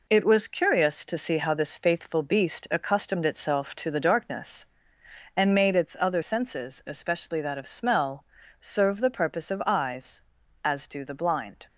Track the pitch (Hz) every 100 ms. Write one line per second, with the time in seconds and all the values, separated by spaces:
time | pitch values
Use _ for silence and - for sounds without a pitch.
0 | _ 214 214 220 - - 381 233 151 -
1 | - 160 - 160 151 151 151 - 175 170
2 | - 160 143 214 170 - - 170 - 202
3 | - 180 156 - - 143 139 - 165 147
4 | 165 226 - 120 - - - _ _ _
5 | - - - - 196 196 196 185 165 -
6 | 185 180 - 226 247 139 123 - - 147
7 | - 170 - 160 147 139 127 - 240 202
8 | 139 139 _ - - _ - - 196 202
9 | 254 254 160 170 - 196 214 190 131 127
10 | - - _ _ _ _ 151 143 - 143
11 | 135 139 170 151 107 - -